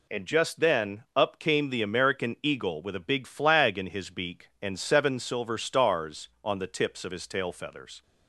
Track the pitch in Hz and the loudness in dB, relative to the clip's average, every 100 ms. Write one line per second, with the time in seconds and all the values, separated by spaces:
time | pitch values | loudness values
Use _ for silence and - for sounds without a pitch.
0 | _ 107 92 151 160 - 160 131 104 104 | _ -10 0 2 2 2 4 4 0 -6
1 | _ - 160 - 170 147 147 123 104 113 | _ 2 2 2 2 2 2 0 0 4
2 | 135 131 120 110 147 135 101 78 98 95 | 2 2 -4 -2 -2 0 -2 -4 -6 -8
3 | 90 139 120 - 147 160 131 98 92 98 | -4 -4 -4 0 4 6 4 2 -6 -6
4 | 87 92 90 87 - _ 101 95 - 147 | -8 -6 -8 -8 -20 _ -8 -6 2 4
5 | 139 127 - 123 117 110 - 135 120 85 | 4 -2 -4 -6 -4 -6 0 2 4 2
6 | 78 78 - _ 107 98 92 - 110 - | -4 -10 -16 _ -4 -4 -4 -2 -2 -2
7 | 92 87 - 101 92 - 76 69 64 - | -10 -10 -6 -4 -4 -6 -12 -12 -18 -20
8 | _ _ | _ _